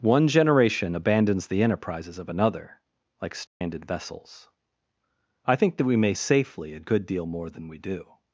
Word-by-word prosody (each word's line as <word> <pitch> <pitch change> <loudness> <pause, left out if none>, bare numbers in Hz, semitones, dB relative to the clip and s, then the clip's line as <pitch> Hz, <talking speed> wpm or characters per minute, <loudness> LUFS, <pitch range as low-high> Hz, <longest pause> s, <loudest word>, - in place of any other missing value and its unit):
One 125 +7 +5
generation 135 - +4
abandons 105 +1 +2
the 95 +2 -1
enterprises 90 -6 -2
of 90 - -12
another 105 +6 -2 0.4
like - - -8
stranded 85 -3 -9
vessels. - - -10 1.0
I 125 +1 +4
think 185 +3 +1
that 145 - +1
we 125 -2 +3
may 105 -3 +3
safely 130 - 0
a 75 - -14
good 100 +2 -1
deal 90 -3 -4
more 85 0 -8
than 80 0 -15
we 80 -1 -16
do. 95 +2 -10
100 Hz, 165 wpm, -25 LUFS, 85-125 Hz, 1.0 s, One